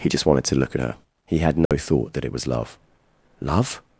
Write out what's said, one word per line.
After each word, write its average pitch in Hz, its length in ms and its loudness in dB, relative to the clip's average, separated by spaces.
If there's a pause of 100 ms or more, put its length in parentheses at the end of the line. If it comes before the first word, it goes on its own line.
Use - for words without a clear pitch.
He - 80 0
just - 200 2
wanted 69 180 4
to - 120 0
look 65 200 0
at - 40 0
her. 60 180 -4 (300)
He 82 120 0
had 80 180 2
no 76 220 2
thought 69 340 0
that 62 140 -6
it 60 60 -6
was 62 140 -6
love. 60 300 -4 (640)
Love? 87 420 -2 (180)